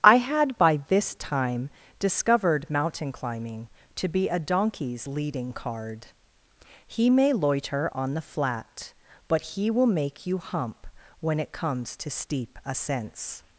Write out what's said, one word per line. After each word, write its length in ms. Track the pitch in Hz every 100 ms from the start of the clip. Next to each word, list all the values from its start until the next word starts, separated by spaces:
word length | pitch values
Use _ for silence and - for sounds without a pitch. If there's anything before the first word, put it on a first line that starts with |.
I 120 | 208
had 420 | 247 247 302 294 247
by 220 | 165 151 139
this 260 | 196 -
time 560 | - - 139 127 123 135 - - _
discovered 680 | 190 - - 233 185 151 143
mountain 400 | 147 156 - 143
climbing 560 | - 123 117 117 113 117 - _ -
to 100 | 175
be 220 | 185 190
a 100 | 175
donkey's 680 | 151 180 214 - 127 120 143
leading 460 | 143 147 131 123
card. 560 | - 127 113 110 110 - _ _ _ _ _ - - -
He 220 | - 240
may 240 | 254 277
loiter 580 | 240 147 139 - 143 156
on 200 | - 131
the 80 | 151
flat, 720 | - - 135 117 - - - _ _ - _
but 140 | 214
he 280 | - 190 208
will 180 | 226 254
make 380 | 180 143 - 180
you 120 | 185
hump 500 | - 175 120 - - - - -
when 180 | 156 156
it 140 | 147
comes 460 | - 160 127 120 -
to 120 | 147
steep 480 | - - 139 117 - -
ascents. 760 | 131 - 135 107 - - - -